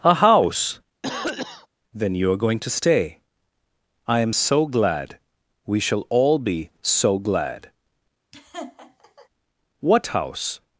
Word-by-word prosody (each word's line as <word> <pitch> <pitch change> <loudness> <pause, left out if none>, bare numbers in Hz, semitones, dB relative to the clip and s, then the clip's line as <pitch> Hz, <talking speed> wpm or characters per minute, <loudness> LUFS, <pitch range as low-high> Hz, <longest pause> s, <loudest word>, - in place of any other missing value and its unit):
"A 175 +1 +7
house! 210 +4 +4 1.1
Then 105 -4 -3
you 95 +1 +1
are - - +1
going 115 +2 -1
to - - -6
stay! - - +1 0.9
I 115 0 +2
am 115 -1 -1
so 145 +7 +3
glad! 120 -8 -2 0.5
we 105 +1 -1
shall 105 0 -1
all 135 +6 +3
be 90 - -5
so 95 - +3
glad. 100 -1 -4 2.1
What - - +2
house?" - - -5
110 Hz, 110 wpm, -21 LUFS, 100-135 Hz, 2.1 s, A